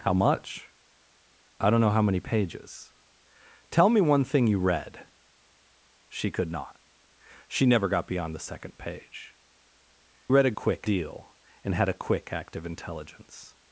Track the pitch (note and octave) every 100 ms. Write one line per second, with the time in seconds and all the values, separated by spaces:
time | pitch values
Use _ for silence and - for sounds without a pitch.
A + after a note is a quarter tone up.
0 | G2 F#2 A2 E3 - - - _ _ _
1 | _ _ _ _ _ _ G2+ A#2 A2+ G#2+
2 | G#2 F#2 - A2+ F#2 - - - - _
3 | _ _ _ _ - - _ - G3 A#3
4 | D#3+ C#3+ C3 C#3+ A#2 G2+ F#2 D#2+ - -
5 | - _ _ _ _ _ _ _ _ _
6 | _ - G2+ - E2+ D#2+ C2+ - _ _
7 | _ _ - - _ - C3 A#2+ G2 F2+
8 | - F2+ E2 D#2+ - D#2 - - - -
9 | - - - _ _ _ _ _ _ _
10 | _ _ - C3+ C3 G#2+ - F2+ - G2
11 | D2+ - - _ _ _ G2 F2 F#2+ -
12 | - F#2 - E2 D#2+ E2+ E2 E2 - D#2+
13 | D2+ - - - - _ _